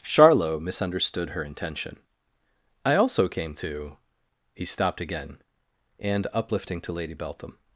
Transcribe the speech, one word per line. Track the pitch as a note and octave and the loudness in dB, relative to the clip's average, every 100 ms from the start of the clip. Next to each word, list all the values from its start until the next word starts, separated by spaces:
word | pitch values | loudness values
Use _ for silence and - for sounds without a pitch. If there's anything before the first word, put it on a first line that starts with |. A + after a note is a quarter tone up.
Charlot | - - D#3 C3+ D#2+ D#2 | 0 8 10 10 2 -2
misunderstood | F2 - F#2 F2+ - - E2 | -4 -2 -2 0 -2 -2 -6
her | F2 | -6
intention. | D2 C#2 E2 D#2 - - _ _ _ _ _ _ _ _ | -8 -8 -8 -6 -10 -12 _ _ _ _ _ _ _ _
"I | C3+ | 0
also | D#3 B3 - F#2 | 2 4 2 0
came | - D#2+ | 0 -6
to" | D2+ E2+ D2 D2 - _ _ _ _ _ | -6 -6 -6 -8 -14 _ _ _ _ _
He | - | -10
stopped | F2+ - F#2 - | -8 -2 -2 -2
again | E2 E2 D2 D2+ _ _ _ _ _ _ | -8 -8 -10 -16 _ _ _ _ _ _
and | G2+ G2+ G2 | -2 -2 0
uplifting | A2+ - G#2+ - E2+ | -4 -2 -4 -4 -8
to | - | -6
Lady | E2+ D#2+ | -6 -6
Beltham. | D#2+ D#2 - E2 - _ | -8 -10 -10 -14 -18 _